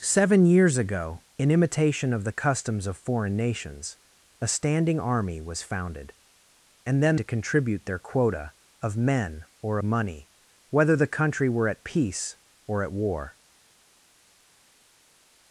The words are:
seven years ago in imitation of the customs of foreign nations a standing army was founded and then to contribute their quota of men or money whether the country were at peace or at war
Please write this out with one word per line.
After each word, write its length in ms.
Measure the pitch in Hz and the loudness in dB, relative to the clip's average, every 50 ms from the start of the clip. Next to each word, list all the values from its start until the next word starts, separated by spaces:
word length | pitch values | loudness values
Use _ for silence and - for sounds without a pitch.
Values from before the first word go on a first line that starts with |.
| - | -2
seven 440 | - - 196 202 190 208 190 180 | 2 2 4 4 6 6 6 8
years 320 | 170 175 185 185 175 135 127 | 8 8 8 6 6 4 2
ago 420 | 110 95 101 90 82 80 82 78 _ _ _ | -2 -2 -4 -4 -4 -6 -8 -12 _ _ _
in 140 | - 135 143 | 0 2 4
imitation 600 | 156 170 170 156 - 156 156 151 139 - - 131 | 4 4 4 2 2 2 2 2 0 0 -2 -2
of 120 | 120 110 101 | -2 -2 -2
the 80 | 110 | -4
customs 560 | - - - 147 135 - - - 110 104 92 | -6 -2 0 0 0 0 -2 -4 -4 -2 -4
of 100 | 98 90 | -4 -8
foreign 380 | - _ - 123 117 107 98 98 | -6 _ -4 -2 -2 0 -2 -2
nations 640 | 107 117 120 117 - - 76 71 71 80 - - _ _ _ _ _ _ _ _ _ | 0 -2 -2 -4 -6 -10 -14 -14 -12 -14 -14 -14 _ _ _ _ _ _ _ _ _
a 60 | 117 | -4
standing 520 | 110 - - - 147 151 160 165 165 160 156 | -4 -2 -2 0 0 0 2 2 0 0 -2
army 400 | 92 120 123 117 101 92 82 80 | -2 0 0 0 -2 -2 -6 -8
was 220 | 78 82 82 - | -8 -8 -10 -10
founded 520 | - - 107 92 90 87 80 73 71 69 - _ _ _ _ _ _ _ _ _ _ _ _ _ _ | -8 -6 -6 -6 -6 -6 -8 -12 -14 -18 -20 _ _ _ _ _ _ _ _ _ _ _ _ _ _
and 160 | 123 131 139 147 | -2 0 2 4
then 160 | 160 160 | 2 2
to 80 | 143 107 | 0 0
contribute 640 | - 120 113 104 - - 151 135 117 104 92 _ | -2 -4 -4 -4 0 0 0 0 0 -4 -4 _
their 120 | - 95 87 | -6 -8 -6
quota 540 | - - - 135 123 113 92 78 76 76 _ _ _ _ _ _ | -8 -4 0 2 2 2 0 -2 -8 -12 _ _ _ _ _ _
of 160 | - 110 101 113 | -6 -4 -2 0
men 480 | 120 135 139 131 107 85 78 82 - _ _ _ | 0 0 2 0 -2 -4 -6 -12 -16 _ _ _
or 160 | - 107 107 104 | -6 -4 -2 -2
money 480 | 101 104 110 117 110 95 80 73 71 _ _ _ _ _ _ _ _ _ | -2 0 -2 -2 -2 -4 -8 -12 -18 _ _ _ _ _ _ _ _ _
whether 260 | - 143 156 151 160 | 2 2 4 4 4
the 100 | 139 147 | 4 2
country 400 | - - - 156 156 - - 139 127 | 0 2 0 0 0 0 0 0 0
were 200 | 117 117 113 107 | 2 2 0 0
at 160 | 95 _ _ | -2 _ _
peace 500 | - - 180 131 98 87 - - - - _ _ _ _ _ _ | -4 -2 0 0 0 -2 -6 -8 -10 -12 _ _ _ _ _ _
or 160 | - 104 101 98 | -4 -4 -2 -2
at 80 | 76 | -4
war 480 | 95 101 107 104 87 76 71 71 - _ _ _ _ _ _ _ _ _ _ _ _ _ _ _ _ _ _ _ _ _ _ _ _ _ _ _ _ _ _ _ _ _ _ _ _ _ _ _ _ _ _ _ | -4 -2 -2 -2 -2 -4 -6 -10 -14 _ _ _ _ _ _ _ _ _ _ _ _ _ _ _ _ _ _ _ _ _ _ _ _ _ _ _ _ _ _ _ _ _ _ _ _ _ _ _ _ _ _ _